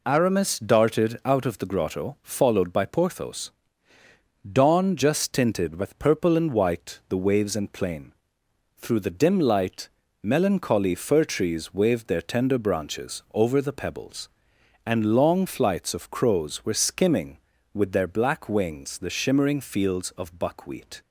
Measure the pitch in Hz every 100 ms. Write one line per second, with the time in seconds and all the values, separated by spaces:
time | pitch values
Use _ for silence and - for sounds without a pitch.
0 | 117 147 180 196 196 - 104 113 113 -
1 | 110 120 131 135 127 - 98 95 78 73
2 | 95 - - - 135 104 90 101 98 -
3 | 180 - 64 - - _ _ _ _ _
4 | - _ _ _ 101 98 139 170 190 160
5 | 139 151 - - 120 104 82 82 98 _
6 | 143 156 175 165 165 110 90 87 - -
7 | _ 95 98 101 104 107 101 - 92 78
8 | 65 _ _ _ _ _ _ _ - 113
9 | 95 85 156 196 135 101 92 - - _
10 | _ _ 101 143 196 190 - 107 95 85
11 | - 147 156 - 92 82 - 95 107 120
12 | - 85 - 120 127 131 104 85 71 -
13 | 64 - _ 104 117 139 139 131 90 69
14 | 50 - - _ _ _ _ _ - 117
15 | 107 117 151 180 190 - 113 82 - 87
16 | - - 127 92 76 - - 107 - -
17 | 185 123 71 71 _ _ _ 101 95 98
18 | 92 107 123 156 - 107 87 73 69 -
19 | 90 - - 135 139 147 - 101 98 92
20 | - - 95 85 87 - - 64 - -
21 | _